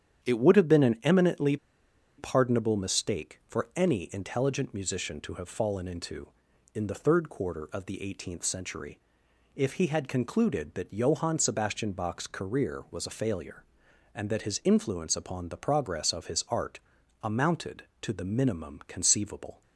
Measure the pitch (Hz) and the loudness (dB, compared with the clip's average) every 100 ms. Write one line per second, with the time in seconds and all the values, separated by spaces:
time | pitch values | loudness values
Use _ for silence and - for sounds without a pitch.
0 | _ _ - 120 127 - 156 156 127 113 | _ _ -2 4 8 8 8 8 6 4
1 | 143 190 180 - 143 143 _ _ _ _ | 4 6 4 2 0 0 _ _ _ _
2 | _ _ - 131 123 120 113 107 92 - | _ _ 0 2 4 4 2 0 0 -2
3 | - 95 - - _ 117 - - 185 110 | 0 -4 -6 -16 _ -4 -4 0 2 2
4 | 82 98 92 120 135 139 135 101 92 92 | -2 -8 -4 0 0 0 -6 -6 -4 -4
5 | - 76 - 85 90 - 107 98 90 87 | -6 -8 -8 -10 -10 -2 -2 -2 -6 -8
6 | - 76 71 _ _ _ _ 110 104 98 | -8 -10 -12 _ _ _ _ -6 -4 0
7 | 143 170 151 - 95 80 76 101 92 95 | 4 2 2 -6 -6 -4 -8 -8 -6 -8
8 | 98 92 - 82 - 92 92 80 73 - | -8 -8 -10 -6 -4 -6 -8 -10 -10 -14
9 | _ _ _ _ _ - 135 - 170 156 | _ _ _ _ _ -2 -2 2 2 2
10 | 127 127 120 - 233 90 78 - 90 98 | 0 -2 0 2 2 0 -4 -8 -6 0
11 | 123 156 160 160 - 110 107 - 110 95 | 2 2 0 0 0 0 -2 -2 -4 -4
12 | 87 - - - 95 131 107 69 - 87 | -6 -6 -12 -8 -2 0 0 -4 -10 -10
13 | - - 107 92 71 - _ _ _ _ | -8 -4 -2 -2 -6 -16 _ _ _ _
14 | _ - 104 110 107 - 180 214 120 90 | _ -8 -2 -2 -2 0 4 4 2 -4
15 | 80 - - 90 87 85 - 147 113 80 | -2 -4 -4 -8 -6 -6 0 0 0 -2
16 | - 85 - 85 - 110 71 - _ _ | -2 -4 -4 -6 -2 -2 -2 -8 _ _
17 | _ _ 107 110 151 165 - - - _ | _ _ -2 2 2 0 -6 -12 -20 _
18 | - 90 90 113 135 85 76 71 - - | -6 -4 -2 2 2 0 -8 -14 -12 0
19 | - 104 101 - - - _ | 2 2 0 -8 -14 -16 _